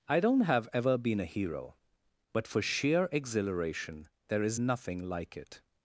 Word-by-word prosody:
I - - +4
don't 250 +7 +5
have 120 - +3
ever 130 +1 +3
been 115 -4 0
a 85 -4 -6
hero, 85 -10 -5 0.6
but - - -2
for - - 0
sheer 170 +6 +3
exhilaration 90 - -3 0.2
there 105 0 +1
is 110 +2 0
nothing 120 -8 -2
like 90 -2 -7
it. - - -16
110 Hz, 165 wpm, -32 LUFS, 90-130 Hz, 0.6 s, don't